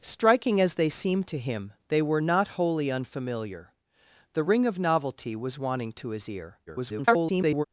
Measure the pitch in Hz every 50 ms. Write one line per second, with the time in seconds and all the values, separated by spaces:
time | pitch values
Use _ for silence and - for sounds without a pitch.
0 | - - - - 226 220 233 240 - 254 208 196 190 180 - - 160 156 - -
1 | - 190 185 196 185 - 170 139 117 131 117 104 98 101 - _ _ _ 151 156
2 | 156 151 156 156 156 165 170 185 202 - - - 175 170 165 156 147 135 131 131
3 | 131 - - 143 127 123 120 113 110 104 92 85 90 _ _ _ _ _ _ _
4 | _ _ _ _ _ _ _ 160 151 165 214 240 247 240 190 180 185 165 160 160
5 | 139 135 - - - 123 110 110 120 131 131 143 135 131 127 127 120 113 110 -
6 | - 120 107 107 - - 104 92 82 82 - _ _ 85 78 123 127 - - 107
7 | 139 233 233 170 165 160 185 180 180 156 147 143 147 _